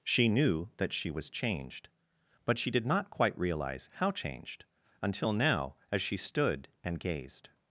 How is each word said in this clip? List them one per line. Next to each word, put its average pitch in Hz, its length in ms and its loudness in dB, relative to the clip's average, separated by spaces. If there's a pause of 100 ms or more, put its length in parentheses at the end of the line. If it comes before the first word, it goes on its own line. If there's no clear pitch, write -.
She - 240 4
knew 104 500 4
that - 160 -2
she - 180 -4
was 76 180 -6
changed 73 600 -6 (560)
but 117 120 2
she - 140 -2
did 120 140 2
not 180 240 0
quite - 280 2
realize 76 560 0
how - 180 0
changed, - 540 -8 (360)
until 101 320 0
now 104 420 2 (160)
as 101 100 2
she - 160 -2
stood 92 500 -2 (160)
and 85 160 -2
gazed. 73 500 -6 (200)